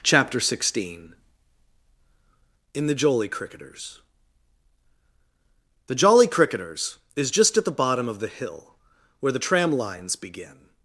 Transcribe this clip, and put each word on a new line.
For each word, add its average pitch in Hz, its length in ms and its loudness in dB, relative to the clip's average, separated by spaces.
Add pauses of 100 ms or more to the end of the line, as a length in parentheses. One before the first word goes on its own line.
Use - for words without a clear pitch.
CHAPTER 131 360 2
sixteen. 87 720 -6 (1600)
IN 147 140 -4
THE 147 80 0
"JOLLY 127 320 2
CRICKETERS" - 720 -14 (1900)
The 127 100 -6
"Jolly 220 300 8
Cricketers" 98 720 -2 (180)
is 139 160 -2
just 214 300 4
at 214 80 0
the 185 80 -4
bottom 127 380 0
of 104 100 -10
the 107 80 -6
hill, 87 480 -14 (460)
where 135 100 0
the 123 80 -4
tram 175 320 2
lines 95 460 -4
begin. 82 500 -16 (160)